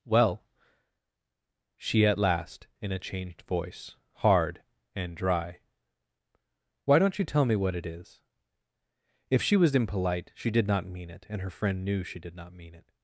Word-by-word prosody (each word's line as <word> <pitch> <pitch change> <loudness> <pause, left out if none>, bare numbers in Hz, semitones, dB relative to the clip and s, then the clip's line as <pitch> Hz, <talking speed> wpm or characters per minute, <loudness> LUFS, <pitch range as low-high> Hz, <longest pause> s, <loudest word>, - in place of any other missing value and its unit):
"Well," - - +3 1.3
she 110 -1 +3
at 105 - +3
last, 90 -4 -1 0.2
in 100 - -5
a 95 - -2
changed 95 -1 -8
voice, 90 -1 -6 0.2
hard, - - +2 0.3
and 90 -3 -6
dry, 90 0 -2 1.3
"why 140 +1 +7
don't 195 +3 +3
you 195 - +1
tell 145 -1 +2
me 115 -3 +2
what 95 -3 -1
it 85 - -6
is?" 85 +1 -12 1.1
If 130 -2 +3
she 205 - +4
was 170 -8 +5
impolite, 95 -8 -1
she 115 - -3
did 115 -1 +2
not 100 -3 0
mean 90 -2 -11
it, 85 - -16
and 105 -2 -6
her 95 - -6
friend 95 0 -3
knew 100 -1 -1
she 90 - -9
did 85 0 -13
not 85 0 -14
mean 85 -2 -17
it. 85 - -24
95 Hz, 170 wpm, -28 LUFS, 90-105 Hz, 1.3 s, why